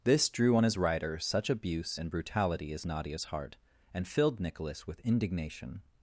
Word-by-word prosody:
This 140 +4 +6
drew 120 0 +5
on 115 - +7
his 110 -2 +4
rider 80 -3 0
such - - 0
abuse 85 -7 -2
and 80 +2 -5
brutality 85 -3 -1
as 75 - -8
Nadia's 80 -2 -4
heart, - - -8 0.4
and 90 0 -4
filled 150 -4 +3
Nicholas 80 -3 -6
with 80 +3 -9
indignation. 95 -9 -2
85 Hz, 170 wpm, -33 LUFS, 80-110 Hz, 0.4 s, on